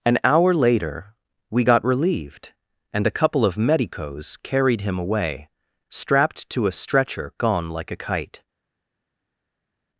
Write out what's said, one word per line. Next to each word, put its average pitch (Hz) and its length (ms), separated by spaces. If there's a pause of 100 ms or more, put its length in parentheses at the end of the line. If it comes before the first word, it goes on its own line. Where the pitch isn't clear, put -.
An 120 200
hour 170 320
later 107 580 (380)
we 120 120
got 117 220
relieved 127 720 (400)
and 104 120
a 107 60
couple 151 320
of 92 140
medicos 90 840
carried 131 380
him 98 180
away 87 520 (400)
strapped - 640
to 110 160
a 92 40
stretcher - 680
gone 90 320
like 82 220
a 85 60
kite. - 460 (1600)